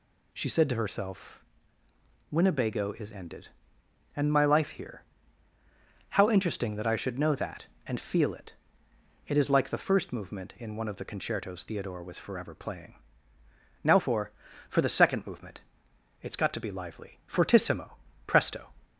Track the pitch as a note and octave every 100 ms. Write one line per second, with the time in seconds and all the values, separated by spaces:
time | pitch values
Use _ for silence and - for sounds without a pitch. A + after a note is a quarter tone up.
0 | _ _ _ - C3 - D3 A2+ G#2+ -
1 | F#2+ F#2+ - - _ _ _ _ _ _
2 | _ _ _ D3+ F#3 C#3 A2+ G#2 G2+ G2+
3 | G#2+ G#2 F2 E2+ - _ _ _ _ _
4 | _ - D3 D3 D3 D3+ D#3 - E2+ -
5 | _ _ _ _ _ _ _ _ _ _
6 | _ - G#3 G#3 E3+ - A2+ G#2 A2 A2+
7 | C3 A#2+ D#3 C3+ E2+ D#2+ - _ - B2
8 | - F3 C3 F2 - - _ _ _ _
9 | _ _ - C#3+ C3+ C#3 C3+ - - F#3+
10 | - A#2+ F#2+ G2 F2+ - A2+ G#2+ A2 G2
11 | G2 G2+ - G#2 F#2+ F2+ - G#2 F#2+ F2+
12 | F2 F2+ - F#2 E2+ D#2+ - F2+ E2 -
13 | - _ _ _ - _ _ _ D3 F3+
14 | D3 A2+ G#2 _ - - - - C3+ -
15 | F3 A#2 G2 F2 F2+ - _ _ _ _
16 | _ _ - - D#3+ - G#2+ F#2+ F2+ -
17 | - - _ - E3 A3+ - F#2 - -
18 | - - - D3+ - - - - _